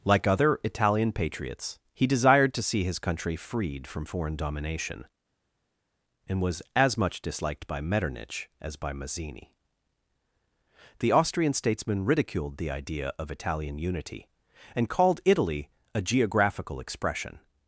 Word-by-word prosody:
Like 100 0 +5
other 140 +10 +5
Italian 110 0 +2
patriots, 80 -7 -5 0.2
he 130 - +2
desired 135 +1 +7
to 120 - -1
see 105 -1 +1
his 90 -2 -2
country 85 -1 -3
freed 80 - -5
from 75 +3 -8
foreign 80 -3 -4
domination, 75 +1 -5 1.2
and 95 0 -2
was 90 -3 -2
as 130 -2 +5
much - - -1
disliked - - -5
by 75 -1 -5
Metternich 80 -4 -3
as 75 -1 -8
by 70 -1 -6
Mazzini. 75 +2 -8 1.5
The - - +3
Austrian 160 -2 +4
statesman 110 -5 -1
ridiculed 70 -6 0
the 80 -3 -3
idea 70 0 -5
of - - -7
Italian 75 -2 -5
unity, 85 -1 -6 0.4
and 115 -2 0
called 180 -2 +4
Italy 75 - +3 0.2
a - - 0
"geographical 105 -1 +2
expression." - - -5
90 Hz, 130 wpm, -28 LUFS, 75-115 Hz, 1.5 s, desired